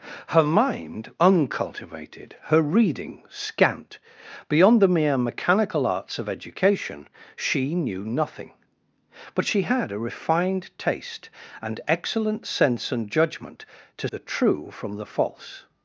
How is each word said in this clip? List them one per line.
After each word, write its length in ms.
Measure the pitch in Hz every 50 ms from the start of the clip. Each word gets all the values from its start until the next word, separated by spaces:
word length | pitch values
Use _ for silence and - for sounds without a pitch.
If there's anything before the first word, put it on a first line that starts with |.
| - - - - -
Her 160 | - - 165 151
mind 680 | 147 160 202 254 277 - 220 82 78 80 104 113 - - -
uncultivated, 1160 | 165 190 196 175 147 120 - - - 117 - - 110 85 80 80 78 - - - 78 - - - -
her 180 | - 156 160
reading 640 | 156 147 165 226 233 180 123 - 80 71 - - _
scant; 720 | - - - - - - - - 135 95 82 - _ - - _ - - - - - - - -
beyond 340 | _ 151 156 180 214 240 220
the 60 | 196
mere 300 | 185 180 165 151 147 139
mechanical 680 | 127 123 120 - - - - 185 214 214 208 - 156 131
arts 320 | 107 92 95 - - -
of 120 | - 107 104
education 800 | 98 87 - 87 - - - 196 208 - - - 76 71 71 - _ - - - -
she 400 | - - - - 139 131 143 165
knew 300 | 180 156 117 92 95 101
nothing; 480 | 110 117 147 156 - - - - - - _ _ _ _ _ _ _ _ _ _ _ _ - - - _
but 100 | - -
she 180 | - - 208
had 280 | 170 165 247 262 180 110
a 80 | 101 107
refined 720 | 117 117 - - - - 160 170 180 185 190 185 170 - _ -
taste, 520 | - 165 123 - - - - - - - _ - - - - -
and 200 | - 110 107 - - -
excellent 580 | 165 175 - - - 226 214 214 214 220 -
sense 460 | - - - 160 135 120 110 - -
and 180 | 135 120 110 101
judgment 560 | - 156 160 156 - - - - - - - _ - - - _ _ -
to 100 | - 127
the 80 | - -
true 540 | _ - - - 262 214 117 73 76 101
from 240 | - - - 101 104
the 100 | 101 104
false. 600 | - - - 135 - - - - - - - - _ _ _